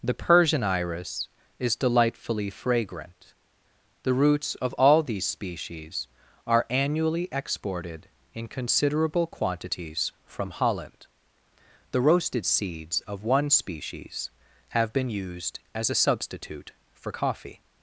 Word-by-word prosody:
The 125 Hz, -, 0 dB
Persian 170 Hz, -6 st, +5 dB
iris 90 Hz, -2 st, -2 dB, 0.3 s
is 120 Hz, -3 st, +1 dB
delightfully 115 Hz, -4 st, +1 dB
fragrant. 110 Hz, -5 st, -4 dB, 0.7 s
The 130 Hz, -, +1 dB
roots 145 Hz, +2 st, +3 dB
of 125 Hz, 0 st, -3 dB
all 145 Hz, +5 st, +7 dB
these 105 Hz, -8 st, -2 dB
species 85 Hz, -6 st, -5 dB, 0.4 s
are 115 Hz, 0 st, +4 dB
annually 160 Hz, +6 st, 0 dB
exported 90 Hz, -11 st, -5 dB, 0.2 s
in 115 Hz, 0 st, -7 dB
considerable 150 Hz, +7 st, +1 dB
quantities 90 Hz, -, -3 dB
from -, -, -6 dB
Holland. -, -, -2 dB, 0.9 s
The 125 Hz, -, +1 dB
roasted 150 Hz, -, +3 dB
seeds 85 Hz, -5 st, +1 dB
of 100 Hz, -1 st, -9 dB
one 135 Hz, +5 st, +2 dB
species 85 Hz, -, 0 dB, 0.4 s
have 115 Hz, -2 st, +1 dB
been 130 Hz, 0 st, -1 dB
used 90 Hz, -4 st, -5 dB, 0.2 s
as -, -, +2 dB
a -, -, +4 dB
substitute 75 Hz, -1 st, -1 dB, 0.2 s
for -, -, -9 dB
coffee. -, -, -4 dB
115 Hz, 115 wpm, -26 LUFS, 90-140 Hz, 0.9 s, all